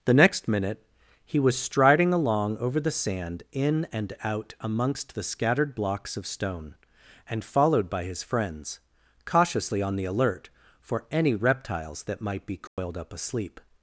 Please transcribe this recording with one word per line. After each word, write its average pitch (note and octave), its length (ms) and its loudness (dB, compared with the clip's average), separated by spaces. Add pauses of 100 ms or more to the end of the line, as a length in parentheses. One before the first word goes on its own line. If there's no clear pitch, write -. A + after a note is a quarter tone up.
The B2 100 6
next E3 320 6
minute G#2 360 -2 (420)
he - 140 0
was B2+ 180 4
striding D3+ 560 4
along A2 440 2
over B2 240 -2
the D3+ 120 0
sand F2 600 -6
in D3+ 400 0
and G#2+ 220 -4 (100)
out G#2+ 380 -4
amongst A#2 540 -2
the G2+ 80 -6
scattered B2 520 -2
blocks G2+ 420 -4
of G2 80 -8
stone, E2 520 -8 (520)
and A2 140 -4
followed C#3 460 2
by F2+ 160 -4
his F2+ 180 -8
friends, F2 560 -4 (480)
cautiously A#2+ 560 0
on G2 140 -2
the F#2+ 80 -2
alert G2 440 0 (320)
for - 300 -4
any D#3 240 2
reptiles G2 720 -2
that G#2 160 -6
might G2+ 260 -4
be F#2+ 100 -6
coiled F2 400 -8
up E2 160 -10
asleep. G2+ 480 -6 (220)